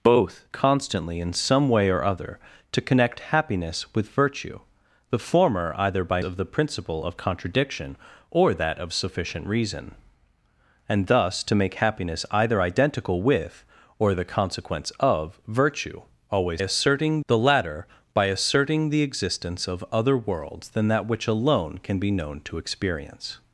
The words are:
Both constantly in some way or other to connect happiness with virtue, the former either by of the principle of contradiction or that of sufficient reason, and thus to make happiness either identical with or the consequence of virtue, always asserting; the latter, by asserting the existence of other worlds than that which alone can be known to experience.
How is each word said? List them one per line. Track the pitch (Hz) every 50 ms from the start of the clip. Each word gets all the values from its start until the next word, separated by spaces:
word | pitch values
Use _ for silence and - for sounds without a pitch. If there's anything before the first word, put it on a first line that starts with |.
| _
Both | 123 120 123 98 87 - - _ _
constantly | - - - 135 139 139 - - - 95 82 85 85 85
in | 85 87
some | 90 - - - 135 139 147 135
way | 117 107 101 95
or | 92 80 69
other | 101 95 87 - - - - - - - - _ _ -
to | -
connect | - - 135 127 123 120 - - - -
happiness | - 156 151 - 107 90 85 82 80 - - - -
with | 110 104 -
virtue, | - - 139 139 139 - - - - - _ _ _ _ _ _ _ _ _ _
the | - 117
former | - - - 170 185 165 107 90 85 82 -
either | - 98 101 92 95 90
by | - 92 90
of | 85 95 90
the | 92 92
principle | - - - 156 147 - - 98 - 80 80 -
of | 87 -
contradiction | - - 98 90 - - 92 - 131 139 - - - - 69 - _ - - - - _ _
or | - 165 185 160 95
that | 80 80 80 76 -
of | 87 85 -
sufficient | - - 92 - 92 85 - - 85 -
reason, | 95 104 117 117 101 - 71 - - - - _ _ _ _ _ _ _ _ _ _ _ _ _ _ _ _ _ -
and | 110 101 95
thus | - 123 123 95 92 - -
to | - - 113
make | 104 98 92 -
happiness | - 113 110 104 - 90 85 80 - - -
either | - 104 113 113 117 101
identical | 90 90 95 131 135 147 - 120 - - 92 90
with | 98 131 143 92 73 - - - _ _ _ - - _ _ _
or | 107 101 95
the | 87 87
consequence | - - 113 98 92 - - - - 87 76 - - - -
of | 139 135 104 78 78 82 - _ _
virtue, | - 110 123 139 151 147 - - - - - - _ _ _ _ _
always | 104 98 90 87 85 82
asserting; | 98 95 - - - 143 143 139 156 156 156 156 143
the | - 123 110
latter, | 113 139 143 131 95 82 76 78 - _ - _ _ _ _
by | 107 101
asserting | 98 95 - - - - 139 139 143 156 156 156 151
the | 147 151
existence | 147 139 120 - 101 87 - - - 85 90 - - 98
of | 92 90 - -
other | - 113 113 135 139
worlds | 127 107 104 92 80 71 76 82 80 - -
than | _ 113 107 107
that | 110 110 98
which | 110 117 107 - -
alone | 110 110 117 151 147 107 82 76 80 87
can | - - 101 92
be | 98 101
known | 101 92 78 73 71 76
to | - - -
experience. | 82 - - - _ 98 95 85 73 69 - - - - - - - _ _